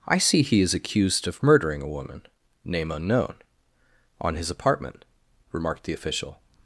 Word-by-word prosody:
"I 170 - +4
see 180 -3 +6
he 120 -8 +3
is 90 -3 +3
accused 95 -4 0
of 90 - -7
murdering 80 - +5
a 75 - -8
woman, 70 -3 -11 0.4
name 80 -2 -3
unknown, 95 +11 -1 0.8
on 80 - -2
his 85 +1 -5
apartment," 90 - -2 0.5
remarked - - -5
the - - -5
official. - - -6
90 Hz, 155 wpm, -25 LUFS, 80-120 Hz, 0.8 s, see